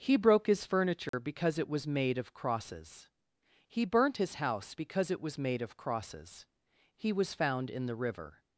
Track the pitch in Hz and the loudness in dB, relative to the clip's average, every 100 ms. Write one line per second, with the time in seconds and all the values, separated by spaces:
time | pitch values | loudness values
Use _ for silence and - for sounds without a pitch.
0 | - 262 220 214 214 202 - 190 185 170 | 4 6 8 6 6 2 2 2 2 0
1 | - 127 123 - 170 156 143 147 151 143 | -4 -4 -4 0 0 0 -2 -2 -2 0
2 | 131 127 120 - 131 113 - 85 78 - | 2 0 -4 -6 -2 -2 -4 -14 -14 -20
3 | - _ _ _ _ _ _ 233 226 233 | -20 _ _ _ _ _ _ -4 2 4
4 | 277 254 190 - 143 107 - - 156 190 | 4 2 -4 -2 -2 -2 -6 -10 -4 -2
5 | 180 - 156 143 135 123 113 - 139 113 | 0 -2 -4 -4 -2 -2 -4 -8 -4 -4
6 | - 80 78 - - _ _ _ _ _ | -4 -14 -16 -20 -20 _ _ _ _ _
7 | 214 196 190 - 151 127 131 127 123 113 | -2 0 -2 0 0 0 -4 -4 -4 -2
8 | 123 104 78 _ _ | -4 -4 -12 _ _